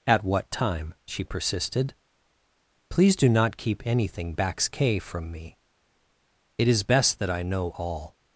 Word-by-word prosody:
At 115 -2 +5
what 95 0 -1
time?" 80 -2 -3
she - - -6
persisted." 130 +2 -2 1.0
Please 190 +2 +5
do 135 - +5
not 115 -1 +3
keep 110 0 -4
anything 105 -8 -2
bax 95 +2 0
k 125 -7 +1
from 85 -2 -8
me. 80 0 -14 1.0
It 120 +2 +3
is 115 -4 +4
best 125 +5 +5
that 100 -3 -2
I 90 0 -3
know 90 -1 -3
all." 85 -3 -8
95 Hz, 150 wpm, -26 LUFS, 85-120 Hz, 1.0 s, At